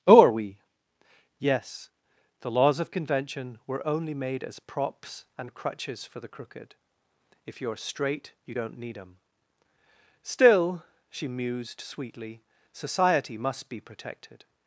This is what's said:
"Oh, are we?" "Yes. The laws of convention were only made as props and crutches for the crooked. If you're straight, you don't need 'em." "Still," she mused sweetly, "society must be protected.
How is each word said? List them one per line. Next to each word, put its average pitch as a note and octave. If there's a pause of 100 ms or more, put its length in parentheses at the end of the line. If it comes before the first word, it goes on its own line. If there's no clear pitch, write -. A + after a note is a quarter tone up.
"Oh, G#3+
are C#3+
we?" G#2 (800)
"Yes. - (520)
The B2+
laws C3
of D#3+
convention C3+
were C3
only D#3
made C3
as -
props - (120)
and B2
crutches -
for -
the A#2
crooked. - (720)
If -
you're A2+
straight, - (140)
you B2
don't A#2
need A#2
'em." F#2 (1040)
"Still," F3+ (260)
she -
mused B2
sweetly, A2+ (300)
"society D#3
must B2+
be A2
protected. - (220)